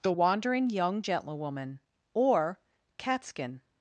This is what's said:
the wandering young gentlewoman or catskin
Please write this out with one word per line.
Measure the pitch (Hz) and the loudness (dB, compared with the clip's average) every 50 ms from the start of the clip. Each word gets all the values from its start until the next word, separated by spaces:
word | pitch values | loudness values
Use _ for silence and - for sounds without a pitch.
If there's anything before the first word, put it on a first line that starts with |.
| - | 2
the | 190 | 2
wandering | 175 170 175 180 190 214 226 247 254 254 262 247 | 2 4 4 4 4 2 0 0 0 2 2 0
young | 214 190 175 180 196 214 | 2 2 0 0 0 -2
gentlewoman | 202 - 175 151 - 147 151 147 151 147 139 139 135 131 139 135 _ _ _ _ _ _ _ | -2 -2 -2 -2 -2 -6 -8 -6 -6 -6 -6 -6 -8 -8 -10 -14 _ _ _ _ _ _ _
or | 220 254 269 240 170 151 165 190 _ _ _ _ _ _ _ _ - | 2 4 4 4 4 2 0 -4 _ _ _ _ _ _ _ _ -8
catskin | - 254 262 - - - - - 135 123 131 131 _ _ _ _ | -4 -4 -4 -4 -4 -10 -8 -8 -8 -8 -8 -12 _ _ _ _